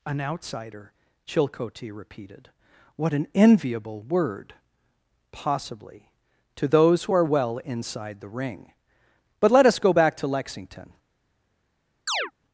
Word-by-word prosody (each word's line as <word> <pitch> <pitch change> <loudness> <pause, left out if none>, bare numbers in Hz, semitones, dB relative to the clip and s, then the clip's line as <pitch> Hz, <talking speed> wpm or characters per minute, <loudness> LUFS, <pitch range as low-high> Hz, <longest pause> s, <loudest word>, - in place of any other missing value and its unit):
"An 145 -1 -5
outsider!" 110 -9 -10 0.3
Chilcote 115 -4 -4
repeated. 100 -1 -19 0.5
"What 160 +1 -3
an 145 +3 -2
enviable 125 - +4
word!" 145 - -4 0.8
"Possibly, - - -8 0.4
to 145 - -3
those 160 +4 +5
who 205 - -3
are 180 -2 +4
well 140 -7 0
inside 115 -5 -9
the 100 - -16
ring. 125 -2 -10 0.7
But 210 +2 +4
let 265 +1 +8
us 235 - +6
go 195 -3 +3
back 160 -3 +4
to 150 - -5
Lexington. 115 -9 -8
135 Hz, 115 wpm, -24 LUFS, 110-165 Hz, 0.8 s, let